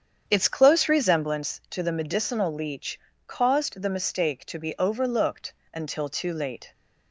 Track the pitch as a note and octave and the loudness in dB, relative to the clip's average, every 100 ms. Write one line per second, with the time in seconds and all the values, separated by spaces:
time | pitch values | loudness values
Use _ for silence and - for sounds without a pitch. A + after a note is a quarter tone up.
0 | _ _ _ G3+ - - C4+ E4 - D4+ | _ _ _ 0 0 6 8 8 4 2
1 | G3+ E3 D3+ D3+ D3 - _ - E3+ E3 | 4 2 2 -2 -4 -10 _ -4 -2 -2
2 | D#3 F#3+ - A3+ F3+ D3+ D#3 C#3 - - | -2 -2 -2 -2 -2 -2 -6 -6 -10 -12
3 | _ _ - - B3 C#4+ D4 - F#3+ F#3+ | _ _ -20 0 2 2 0 -4 -2 -2
4 | - - D#3+ C3+ - D#3 D#3+ - F#3 A3 | -4 0 -2 -2 -10 -8 -6 -2 -2 0
5 | B3+ A#3 D#3 - - _ _ E3 D#3 - | 0 2 0 -2 -18 _ _ -8 -6 -4
6 | C#3+ - F3 D#3+ C#3 A#2 - _ _ _ | -4 -4 -6 -4 -6 -8 -16 _ _ _
7 | _ | _